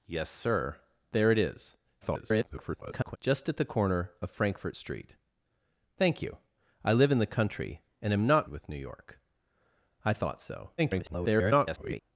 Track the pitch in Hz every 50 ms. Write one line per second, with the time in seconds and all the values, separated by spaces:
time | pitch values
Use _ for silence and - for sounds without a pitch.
0 | _ - 82 80 78 - - - - 120 113 87 64 69 76 - _ _ _ _
1 | _ _ - 110 107 113 113 110 95 73 - - - - - _ _ _ _ _
2 | - - 78 - - - - 110 - _ - - - - 82 - - - - -
3 | - - - - - 127 135 - - - 151 - 147 - - 117 101 95 92 87
4 | 87 98 - _ - 90 - - 107 101 95 - - 87 - - - - 69 50
5 | - _ - _ _ _ _ _ _ _ _ _ _ _ _ _ _ _ _ _
6 | 196 175 151 - - - - - _ _ _ _ _ _ _ _ - 107 113 120
7 | 139 139 143 120 107 - - - 107 101 - - - 50 - - _ _ _ _
8 | - 104 104 101 107 123 151 156 - - 71 73 - - 76 71 67 64 - -
9 | _ - - _ _ _ _ _ _ _ _ _ _ _ _ _ _ _ _ _
10 | _ 110 110 - - 73 - - - - - - 52 - _ - 165 139 95 92
11 | - - - 87 87 113 107 110 110 107 135 143 - 82 80 - - - - 53
12 | _ _ _